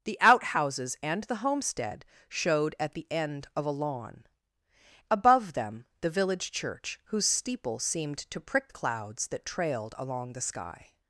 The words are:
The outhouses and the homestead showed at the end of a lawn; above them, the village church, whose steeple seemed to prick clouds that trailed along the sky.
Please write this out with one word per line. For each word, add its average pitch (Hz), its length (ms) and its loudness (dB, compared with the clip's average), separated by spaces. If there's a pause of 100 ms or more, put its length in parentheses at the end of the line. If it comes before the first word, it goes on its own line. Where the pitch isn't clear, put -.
The 220 180 -6
outhouses 147 800 6
and 165 220 -2
the 240 120 -4
homestead 240 680 -2 (220)
showed 156 520 0
at 151 140 -2
the 160 180 -10
end 147 440 -2
of 147 100 -2
a 147 60 0
lawn; 143 540 -6 (840)
above 220 420 6
them, 110 340 -6 (140)
the 165 100 2
village 185 400 0
church, - 540 -6
whose 214 220 -2
steeple 127 520 -2
seemed 147 400 -4
to - 220 -10
prick - 340 -4
clouds 113 580 -6
that - 180 -8
trailed 127 520 -4
along 127 360 -6
the 123 80 -10
sky. - 500 -10 (180)